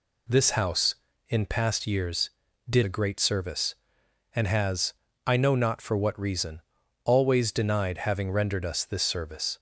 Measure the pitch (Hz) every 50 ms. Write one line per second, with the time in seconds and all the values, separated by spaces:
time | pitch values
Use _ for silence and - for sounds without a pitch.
0 | _ _ _ _ _ - 117 135 131 - - 113 101 90 82 - - - - _
1 | _ _ _ _ _ _ 120 110 104 - - 120 113 113 113 - - 107 101 98
2 | 90 87 80 - - - _ _ _ _ _ _ _ - 117 123 113 98 92 -
3 | 104 98 98 - - - 107 98 90 90 - - - - - _ _ _ _ _
4 | _ _ _ _ _ _ _ 120 110 92 110 107 101 95 95 90 - - - _
5 | _ _ _ _ _ - 127 123 131 139 139 127 120 117 - - - - 110 101
6 | 101 104 - - 101 101 95 87 - 82 80 82 _ _ _ _ _ _ _ _
7 | _ - 123 131 135 131 131 123 120 107 - - 107 107 104 104 98 92 90 -
8 | - 107 101 95 98 95 92 104 104 101 98 95 85 85 78 - - - 104 92
9 | - - - 90 82 78 78 - - - - -